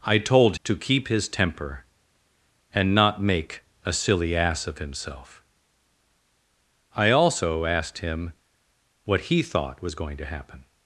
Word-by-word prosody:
I 110 0 +4
told 115 -1 +5
to - - -2
keep 135 -1 0
his 110 -4 0
temper 70 -1 -3 0.9
and 95 0 +2
not 105 -1 +5
make 90 -5 -2 0.2
a - - -2
silly 85 -1 +1
ass 85 -1 0
of - - -9
himself. 70 -2 -11 1.5
I 105 +1 +4
also 85 - +3
asked 80 -2 -2
him 85 0 -6 0.7
what - - +1
he 170 0 +1
thought 70 - -5
was - - -6
going 75 -3 -9
to - - -10
happen. 65 +1 -13
85 Hz, 140 wpm, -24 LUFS, 80-105 Hz, 1.5 s, told